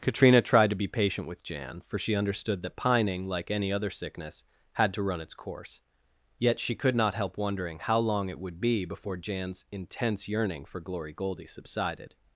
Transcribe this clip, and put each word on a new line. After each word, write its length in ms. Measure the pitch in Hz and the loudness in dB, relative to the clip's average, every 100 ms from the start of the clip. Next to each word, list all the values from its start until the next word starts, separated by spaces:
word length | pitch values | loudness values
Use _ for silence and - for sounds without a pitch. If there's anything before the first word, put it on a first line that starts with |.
Katrina 400 | - - 131 127 | -2 6 10 10
tried 300 | - 117 107 | 8 6 6
to 40 | |
be 120 | 98 98 | 2 -2
patient 400 | - 101 - 78 | 2 0 0 -6
with 160 | 92 | -10
Jan, 380 | - 76 64 85 | -10 -8 -8 -12
for 140 | - 101 | -6 -4
she 160 | - | 0
understood 480 | 104 101 101 - 95 | 0 0 0 -2 -4
that 120 | 90 | -6
pining, 520 | - 127 120 104 92 95 | -2 4 4 4 0 -4
like 240 | 90 - | -4 -2
any 200 | 104 98 | -2 0
other 200 | 101 101 | 0 -2
sickness, 540 | - 82 - 76 - - _ _ | -4 -8 -8 -12 -12 -18 _ _
had 200 | - 107 | 0 0
to 80 | 92 | 2
run 180 | 98 87 | -2 -2
its 140 | 80 | -6
course. 440 | - - 78 - - _ _ _ _ _ _ | -12 -12 -12 -12 -16 _ _ _ _ _ _
Yet 200 | 117 117 | 0 0
she 140 | - | -4
could 220 | 110 131 | 0 0
not 180 | 120 110 | 2 0
help 240 | 101 98 - | 0 -4 -2
wondering 400 | 101 98 87 80 | -2 -2 -4 -6
how 200 | - 113 | 0 2
long 280 | 113 104 95 | 4 0 -2
it 120 | 73 | -6
would 200 | 90 85 | -8 -2
be 240 | 117 113 | 0 0
before 320 | 87 - 104 | -2 -6 -6
Jan's 500 | 90 95 95 92 92 - | -6 -4 -4 -4 -8 -10
intense 560 | 101 90 - 120 104 - | -10 -10 -2 -2 -2 -2
yearning 380 | 107 107 85 | 0 0 -2
for 140 | 85 90 | -8 -10
Glory 340 | 82 90 78 | -6 -6 -8
Goldie 320 | 80 98 87 | -6 -4 -4
subsided. 720 | - - - - 90 82 - _ _ | -10 -12 -6 -2 -2 -4 -14 _ _